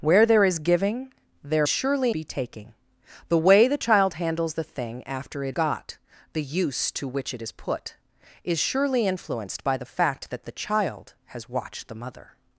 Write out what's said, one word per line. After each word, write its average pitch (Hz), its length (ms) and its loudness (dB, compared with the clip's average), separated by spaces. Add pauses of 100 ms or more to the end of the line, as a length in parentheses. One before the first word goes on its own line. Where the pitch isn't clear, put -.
Where 185 240 6
there 214 180 6
is 185 140 2
giving 196 560 0 (300)
there 151 240 2
surely 262 480 0
be 160 120 -4
taking. 113 520 -8 (540)
The 170 100 4
way 196 280 8
the 277 100 0
child 202 380 2
handles 165 380 -2
the 160 100 -4
thing 120 420 -8
after 135 380 -6
it 135 140 -4
got, 147 480 -2 (340)
the 156 100 -2
use 147 500 -2
to - 140 -6
which 131 280 -6
it 113 80 -10
is 113 100 -8
put, - 440 -8 (480)
is 165 140 -2
surely 262 480 0
influenced 131 560 -4
by 135 140 0
the 123 80 -8
fact - 460 -4
that 123 140 -8
the - 80 -12
child 156 640 -4 (120)
has - 240 -12
watched - 380 -6
the 113 60 -12
mother. 120 440 -14 (200)